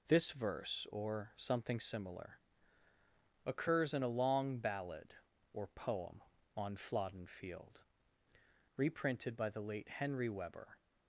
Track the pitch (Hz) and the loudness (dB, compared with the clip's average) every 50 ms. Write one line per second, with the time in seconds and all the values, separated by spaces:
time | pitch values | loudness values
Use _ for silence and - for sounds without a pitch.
0 | _ - 156 170 - - - 135 113 101 87 71 - - - - - - - 104 | _ 8 6 8 8 4 0 0 0 0 0 0 -4 -4 -6 -6 -6 -6 -4 -4
1 | 104 107 107 107 104 110 - - - - 127 120 - - 120 113 - - - 110 | -2 -2 -2 -2 -4 -8 -10 -10 0 0 0 2 2 -2 0 0 0 0 0 -2
2 | 98 90 90 87 - - - _ _ _ _ _ _ _ _ _ _ _ _ _ | -4 -6 -8 -10 -12 -14 -16 _ _ _ _ _ _ _ _ _ _ _ _ _
3 | _ _ _ _ _ _ _ _ _ 135 131 - - 170 165 165 160 143 - 139 | _ _ _ _ _ _ _ _ _ -4 -4 0 2 4 6 6 4 4 2 2
4 | 131 120 117 120 127 131 135 135 139 139 131 120 110 107 101 98 92 87 80 78 | 0 2 2 4 4 6 6 4 4 2 -2 0 0 0 0 0 -4 -4 -6 -8
5 | - - - - _ _ _ _ _ _ - 107 101 - _ - - - 110 92 | -10 -14 -20 -20 _ _ _ _ _ _ -6 -6 -6 -6 _ -6 -2 -2 0 0
6 | 87 82 82 - - - _ _ _ _ _ 110 101 101 101 95 - - 123 110 | -2 -6 -10 -14 -18 -20 _ _ _ _ _ -4 -4 -4 -4 -6 -6 -2 0 0
7 | 98 92 95 92 87 85 - - - 92 85 - - - - - - _ _ _ | 0 -2 -6 -10 -12 -12 -12 -10 -10 -8 -8 -10 -12 -16 -20 -20 -20 _ _ _
8 | _ _ _ _ _ _ _ - _ _ _ _ _ _ _ - 135 156 156 - | _ _ _ _ _ _ _ -20 _ _ _ _ _ _ _ 2 2 2 2 2
9 | - 139 123 107 - 127 117 117 113 107 104 110 104 107 107 107 - - - - | 0 0 0 2 -2 -6 0 0 0 0 0 -2 -4 -2 -4 -4 -6 -8 -4 -2
10 | 139 143 139 127 123 117 104 95 87 85 - - - - - _ _ _ _ _ | -2 0 2 2 0 0 0 -2 -4 -4 -6 -10 -14 -14 -18 _ _ _ _ _
11 | _ | _